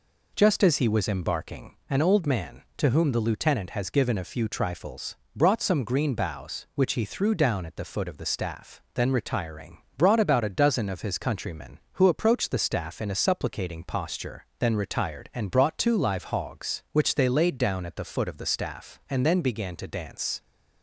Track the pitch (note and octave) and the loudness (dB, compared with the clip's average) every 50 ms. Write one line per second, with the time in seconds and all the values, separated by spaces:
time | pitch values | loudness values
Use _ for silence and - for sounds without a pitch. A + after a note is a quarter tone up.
0 | _ _ _ _ _ _ _ - G3+ G#3+ - - - F3 D3+ - B2+ A2 G#2 A2 | _ _ _ _ _ _ _ 4 4 4 6 6 4 4 6 4 2 4 4 2
1 | F#2+ - G2 F#2+ E2 - F2 D#2+ - - - C3 A#2 A2 - _ _ _ C#3+ C3+ | 2 2 0 0 0 0 0 -2 -2 -6 -12 -12 -12 -16 -18 _ _ _ 0 2
2 | D3+ F3+ G3+ G#3 D#3+ D3 C3 G#2 E2 C2+ A#2+ - _ _ _ - - C3 A2+ D#3 | 4 4 4 4 4 2 0 0 -2 -6 -12 -18 _ _ _ 0 2 4 4 4
3 | E3+ D3 A2+ A#2+ G#2+ A#2 A2 - - D#3+ C#3+ A2 F#2 - - G#2+ F#2+ - - C#3+ | 4 4 2 2 2 2 0 2 2 2 2 2 -2 -4 -6 -6 -6 0 2 2
4 | C3 A#2+ A2+ G2 F2+ - - B2 A2+ G#2 - - A2+ F2+ F2 - - D2+ B1+ - | 2 4 2 -2 -2 -4 -2 -2 -2 -2 0 -2 -2 -2 -2 -6 -8 -10 -10 -8
5 | - - - _ _ _ _ G#2+ C#3+ F3+ A3 - - - F3+ C#3+ A#2 G2+ B2 C#3 | -12 -12 -12 _ _ _ _ 2 4 4 4 2 0 0 0 0 2 0 0 0
6 | D3+ D3 A#2+ G2 F#2+ E2 C#2 C#2 - D#2 - - - _ _ - C3+ - - B2 | 2 0 0 0 -2 -2 -4 -8 -10 -10 -12 -12 -12 _ _ 0 0 0 0 -2
7 | G#2+ - - - F#3+ A3 G#3+ D3+ D3 B2 G#2+ F#2+ F2 D#2+ - - E2 - - G#2+ | -2 -4 -2 -2 0 0 2 4 2 2 2 0 -4 -6 -6 -8 -10 -6 -4 -4
8 | F#2+ E2+ D#2 - - - - - G#2 F2 D#2 - - - - - _ _ _ - | -4 -4 -6 -8 -6 -6 -4 -4 -4 -6 -6 -10 -16 -20 -20 -20 _ _ _ 0
9 | B2 C3 C3+ B2 - - - G2+ F2 D#2+ D#2 D#2 D#2+ D#2+ - - _ _ _ - | 0 2 2 0 -2 -2 -4 -4 -4 -6 -10 -12 -14 -16 -18 -20 _ _ _ 4
10 | D#3+ F#3+ A3 A3+ G#3 D#3 C#3+ A#2+ A2 G#2 F#2 - C#3+ D3 C#3+ B2+ G#2+ G2 F#2+ - | 4 4 6 4 4 2 2 2 0 -2 2 2 2 4 4 0 -2 -4 -4 -4
11 | - G#2 F#2 - - B2+ A2+ - - G2 E2 D#2 - - - - _ _ _ - | -4 -6 -6 -2 -2 -2 -2 -2 -4 -8 -8 -8 -12 -14 -16 -20 _ _ _ 4
12 | F#3 F#3+ D#3 - - A3 A#3+ - - - - A2 - - - F#2 D#2 E2 - - | 4 4 4 4 2 2 2 2 0 -4 -2 -2 -2 0 -2 -2 -4 -4 -8 -6
13 | A2 G#2 F#2+ - - - - _ - A#2+ - - F#2+ E2+ E2+ E2 D#2+ - - G2 | -6 -4 -2 0 0 0 0 _ -2 -4 -2 -4 -4 -4 -6 -8 -8 -4 -4 -4
14 | E2+ - - - - D#2 - - - _ _ _ B2 A#2 A2+ G#2 G2+ - - C3 | -4 -4 -8 -8 -8 -10 -10 -12 -20 _ _ _ 0 2 2 0 0 -2 -2 -2
15 | G2+ E2 D2+ C#2 - - - B2+ A2 F#2 - B2+ C3+ D#3 _ - - A#3 A#3 G#3 | -2 -2 -4 -10 -14 -10 -6 -6 -6 2 4 4 4 4 _ 0 0 0 2 2
16 | C#3 G#2+ F#2+ F#2 - - - G2 D#2 D#2 E2 - - - - - _ _ _ D3+ | 2 0 0 -2 -4 -4 -4 -4 -4 -6 -10 -10 -8 -8 -8 -8 _ _ _ 0
17 | D3 - - - C3 B2+ B2 D3 E3+ F3+ C#3+ A#2 B2 G#2 F#2+ F#2 F2+ F2 - - | 0 2 0 2 2 2 2 2 2 0 0 0 0 0 0 -2 -4 -6 -6 -8
18 | F2 - - C3+ A2 F2+ D#2 D2 D2 - - - F2+ D#2 - - - - - - | -10 -4 -2 -2 -2 -2 -4 -6 -4 -4 -4 -4 -4 -6 -6 -12 -16 -18 -20 -20
19 | _ _ C#3 B2+ B2+ D3+ F3+ F#3 C#3 C3+ G#2+ G#2 G2+ F#2 F2 - G#2 E2 - F#2 | _ _ -2 0 2 2 2 2 0 0 -2 -2 -6 -6 -6 -8 -8 -6 -6 -6
20 | D#2+ C#2 - - - - - - _ _ _ _ _ _ _ _ | -8 -8 -8 -8 -6 -6 -6 -8 _ _ _ _ _ _ _ _